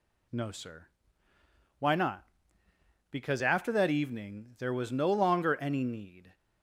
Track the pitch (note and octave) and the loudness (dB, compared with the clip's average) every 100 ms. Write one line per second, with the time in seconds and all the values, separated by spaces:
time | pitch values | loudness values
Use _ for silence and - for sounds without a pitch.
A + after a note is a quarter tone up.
0 | _ _ _ A#2+ A2+ - - E2 F2+ _ | _ _ _ -6 -6 -8 -14 -16 -20 _
1 | _ _ _ _ _ _ _ _ C#3+ D#3+ | _ _ _ _ _ _ _ _ 2 4
2 | D#3+ F#2+ _ _ _ _ _ _ _ _ | 2 -2 _ _ _ _ _ _ _ _
3 | _ C3+ C3+ C3+ B2+ F3+ - A3 F#3 D3 | _ -8 -2 0 2 2 2 2 2 2
4 | C#3+ A2+ G2+ G2+ A#2+ A#2+ B2+ B2+ A#2 C3 | 0 -6 -8 -12 -14 -6 -4 -2 -2 0
5 | D#3+ G#3 F#3 F3 E3 C#3+ C#3+ C#3 B2 A2+ | 2 4 4 4 2 0 0 0 0 -4
6 | G2 F2+ F2+ _ _ _ | -10 -18 -20 _ _ _